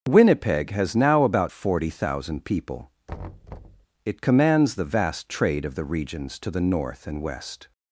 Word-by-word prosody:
Winnipeg 175 - +5
has 100 +1 -2
now 145 +5 +5
about 90 - +1
forty 85 -4 -3
thousand 70 -3 -6
people. - - -6 1.1
It - - -6
commands 150 +1 +4
the 90 -4 -4
vast 70 - -2
trade 75 0 -1
of 70 -3 -8
the 80 - -5
regions 75 -2 -7
to - - -7
the 90 - -4
north 75 -7 -2
and 75 -1 -8
west. 70 -6 -9
85 Hz, 150 wpm, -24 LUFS, -, 1.1 s, Winnipeg